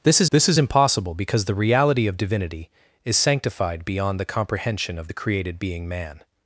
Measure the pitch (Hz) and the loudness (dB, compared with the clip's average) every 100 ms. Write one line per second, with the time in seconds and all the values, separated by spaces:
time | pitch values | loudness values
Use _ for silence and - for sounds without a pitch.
0 | 165 - 175 151 165 160 135 139 139 - | 4 4 4 4 4 4 4 4 4 2
1 | 90 82 101 117 101 101 107 123 147 127 | -4 -6 -2 0 0 0 2 4 4 2
2 | 107 92 101 107 87 80 85 _ _ _ | 0 -2 -2 -2 -4 -8 -14 _ _ _
3 | - 107 151 143 120 - 90 85 82 95 | -2 0 2 0 -2 -2 -2 -2 -4 -2
4 | 98 95 95 117 104 101 120 104 - 85 | -2 -2 -4 -4 -2 -4 -4 -4 -6 -8
5 | 80 - 110 98 90 87 95 85 85 87 | -10 -6 -2 -2 -4 -6 -6 -6 -6 -8
6 | 80 76 _ _ | -8 -14 _ _